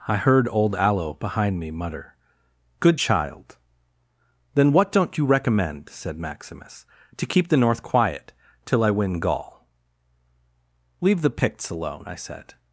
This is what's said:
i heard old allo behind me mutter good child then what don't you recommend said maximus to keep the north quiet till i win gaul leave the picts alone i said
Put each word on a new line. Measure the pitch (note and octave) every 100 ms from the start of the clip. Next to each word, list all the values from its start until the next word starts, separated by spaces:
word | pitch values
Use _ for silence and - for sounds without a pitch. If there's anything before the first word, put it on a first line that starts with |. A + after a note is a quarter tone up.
| -
i | G#2
heard | C#3 C3 A#2+
old | G#2+ G#2+
allo | F#2+ G2+ G2+ D#2+
behind | D2+ G2+ A2+ G#2 F2+
me | D#2+
mutter | D#2+ E2 D2+ - _ _ _ _ _ _ _
good | E3+ E3+
child | - F#2+ C#2+ - - - _ _ _ _ _ _ _ _ _
then | C#3 C#3+
what | D3+ G3
don't | G3+ F3+ -
you | C#3
recommend | C3+ C3 G#2+ E2 C#2+ -
said | - F2+ D#2
maximus | D#2+ C#2+ - D2+ - - _ _ _ -
to | C#3
keep | F3+ F3
the | D3
north | A#2 A2
quiet | - B2 G#2+ C#2+ - _ _ _ -
till | B2
i | A2
win | G2+ G2 F2
gaul | F2 - - - _ _ _ _ _ _ _ _ _ _ _ _ _ _
leave | F3+ F#3+
the | D3
picts | - A#2+ - -
alone | E2+ D#2 D2 F2
i | F2+
said | - D#2+ - - _